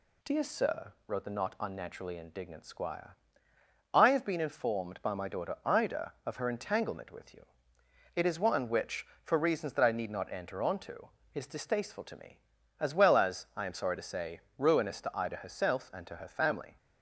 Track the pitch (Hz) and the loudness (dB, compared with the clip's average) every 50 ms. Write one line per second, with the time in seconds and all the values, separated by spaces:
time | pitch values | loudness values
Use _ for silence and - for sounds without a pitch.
0 | _ _ _ _ _ - 277 311 285 - - - 113 - - - - - - _ | _ _ _ _ _ 0 0 0 0 -2 0 0 2 2 2 -2 -8 -14 -18 _
1 | _ - 107 98 - 104 101 104 95 92 - _ 107 98 95 95 90 87 - - | _ -4 -4 -4 -2 -4 -2 -2 -2 -2 -2 _ -6 -6 -4 -6 -8 -8 -8 -8
2 | 95 90 87 85 82 82 - 98 90 87 80 - - - - - 90 82 73 50 | -6 -6 -6 -6 -10 -10 -8 -10 -8 -8 -12 -14 -14 -16 -8 -6 -6 -6 -6 -8
3 | - - - _ _ _ _ _ _ _ _ _ _ _ _ _ _ _ - 160 | -12 -16 -20 _ _ _ _ _ _ _ _ _ _ _ _ _ _ _ 6 8
4 | 202 247 277 262 - 214 185 170 160 147 - - - 120 107 98 90 90 90 - | 8 8 6 4 0 -2 -2 0 -2 -2 -2 -4 -2 -2 -2 -2 -4 -6 -8 -4
5 | - 110 101 98 98 95 101 92 85 - - - _ - 165 220 240 - - - | -4 -4 -2 -2 -4 -4 -4 -6 -4 -4 -6 -4 _ 2 2 2 2 0 -2 -6
6 | 50 - - _ _ 117 - - 127 123 120 117 - - 208 226 220 - 85 - | -6 -8 -12 _ _ -8 -4 -2 -2 -2 -2 -4 -4 -2 0 0 0 -2 -4 -6
7 | - - - - - - - - - _ _ _ _ _ _ _ _ _ _ _ | -10 -14 -14 -16 -16 -18 -20 -20 -20 _ _ _ _ _ _ _ _ _ _ _
8 | - - _ 170 170 180 160 160 190 226 220 151 127 113 117 113 - - - - | -20 -6 _ 0 2 2 2 2 2 2 2 2 0 2 2 2 2 0 -8 -10
9 | - - - _ _ - 170 151 151 170 160 - - 139 - - 131 117 113 117 | -10 -14 -20 _ _ 0 0 2 2 2 0 0 -4 -4 2 4 4 4 4 0
10 | 117 104 104 101 92 - 101 92 87 85 95 95 110 151 190 196 - - - - | -4 -4 -2 -4 -4 -4 -6 -8 -8 -8 -6 -2 -2 -2 -2 -4 -6 -12 -14 -14
11 | - - _ _ _ _ _ 151 127 - - 151 - - 220 208 196 - - - | -14 -20 _ _ _ _ _ -10 -8 -6 -8 -10 -2 0 0 0 0 -6 -10 -12
12 | 90 - - - - - - _ _ _ _ _ _ _ _ _ 156 135 147 175 | -12 -12 -12 -14 -16 -18 -20 _ _ _ _ _ _ _ _ _ -4 -2 6 8
13 | 202 185 147 117 98 92 92 - - _ _ 107 101 92 90 - 101 92 90 87 | 8 10 10 8 8 6 2 -4 -12 _ _ -4 -4 -4 -4 -2 -2 -2 -2 -2
14 | 92 - - 92 85 82 85 - _ _ _ - 131 156 165 135 110 101 92 - | -4 -6 -6 -4 -4 -4 -8 -12 _ _ _ 2 4 4 4 4 2 0 -4 -6
15 | - - - 95 92 87 87 - - 92 - - 196 175 131 131 - - - 92 | -8 -6 -2 -2 -2 -2 -4 -6 -10 -14 -4 -2 0 0 0 -2 -4 -10 -12 -12
16 | 87 - - 82 82 82 - - 151 151 117 87 - 76 76 _ _ _ _ _ | -12 -12 -12 -12 -12 -12 -4 0 0 0 0 -2 -8 -14 -18 _ _ _ _ _